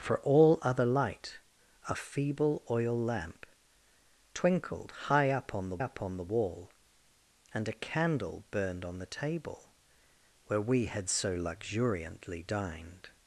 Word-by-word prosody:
For - - +1
all 155 +3 +9
other 125 0 +3
light 130 +1 0 0.5
a - - -1
feeble 145 +2 -1
oil 120 0 +1
lamp 115 -1 -3 0.9
twinkled 180 -1 0
high 140 -1 +4
up 135 -2 -2
on 95 -3 -4
the 90 - -4
up - - -5
on 95 -2 -5
the 90 +1 -9
wall, 115 +2 -1 0.8
and 110 0 -3
a 110 - -7
candle 160 -3 -1
burned 90 -3 -3
on 90 +1 -9
the 95 - -10
table 155 +2 -6 0.7
where 105 0 +1
we 125 +1 +2
had 100 -3 -4
so 95 -3 +2
luxuriantly 85 -1 -3
dined. 90 -3 -6
115 Hz, 135 wpm, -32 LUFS, 95-140 Hz, 0.9 s, all